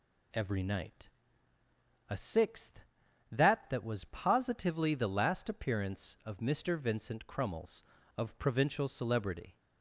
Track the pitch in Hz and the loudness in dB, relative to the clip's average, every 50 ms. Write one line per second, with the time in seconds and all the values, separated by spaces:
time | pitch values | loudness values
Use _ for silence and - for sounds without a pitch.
0 | _ _ _ _ _ _ - 113 104 92 101 95 92 95 104 95 80 - _ _ | _ _ _ _ _ _ -4 -2 0 0 0 0 2 0 0 -2 -2 -6 _ _
1 | - - _ _ _ _ _ _ _ _ _ _ _ _ _ _ _ _ _ _ | -20 -20 _ _ _ _ _ _ _ _ _ _ _ _ _ _ _ _ _ _
2 | _ - 101 - - - - 226 220 220 - - - - _ - - _ _ _ | _ -8 -8 -6 -6 2 4 4 4 4 0 -8 -10 -10 _ -20 -20 _ _ _
3 | _ _ _ _ _ _ 117 110 151 190 220 - - - 135 117 98 113 110 98 | _ _ _ _ _ _ 4 6 6 6 6 4 -2 -4 -4 -4 -4 -4 -6 -6
4 | - - - - - 180 214 262 247 - 233 - - 180 160 165 160 156 151 127 | -8 -10 -12 -2 2 4 4 4 2 0 -4 0 -2 -2 0 2 0 0 2 2
5 | 120 98 98 101 104 147 185 - - - 214 - - - 117 104 101 95 98 - | 0 2 2 2 2 2 2 0 -4 -6 -8 -4 -2 0 0 0 0 -2 -4 -6
6 | - - - _ _ 110 101 92 113 123 151 - - 180 175 160 135 117 107 110 | -8 -10 -12 _ _ -10 -8 -4 -2 -2 0 0 0 -2 -2 0 0 0 0 0
7 | - - 117 110 - - - - 131 107 85 80 82 - - - _ _ - - | -2 -6 -8 -10 -10 -8 -4 -2 -2 -2 -2 -6 -8 -10 -14 -16 _ _ -20 -20
8 | _ _ _ - 117 110 - _ - 143 120 131 139 147 - - 143 135 - - | _ _ _ -4 -4 -4 -6 _ -2 0 2 4 2 2 2 -2 -2 -2 -2 -2
9 | 123 117 120 120 98 98 87 85 90 98 - _ _ _ _ _ | 0 2 2 2 2 0 -4 -4 -8 -14 -18 _ _ _ _ _